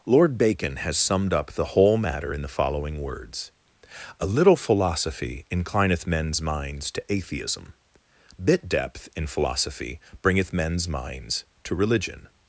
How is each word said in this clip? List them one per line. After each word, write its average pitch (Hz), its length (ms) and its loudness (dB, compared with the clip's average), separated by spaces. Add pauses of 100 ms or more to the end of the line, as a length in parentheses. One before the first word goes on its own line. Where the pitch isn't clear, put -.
"Lord 139 300 6
Bacon 90 400 0
has - 200 -4
summed 95 360 2
up 73 180 -2
the - 260 0
whole 101 200 8
matter 80 360 -2
in 71 100 -4
the 69 140 -8
following 73 460 -2
words: - 500 -10 (720)
'A 80 60 -2
little 165 280 8
philosophy 85 960 0
inclineth 87 560 0
men's 80 340 -2
minds 71 500 -6
to - 200 -6
atheism; 82 640 -6 (680)
bit 92 280 2
depth 65 480 -4
in 78 100 -4
philosophy 64 720 -4 (220)
bringeth 92 320 2
men's 85 340 -2
minds 64 560 -8 (220)
to 98 100 -4
religion.'" 92 540 -2 (180)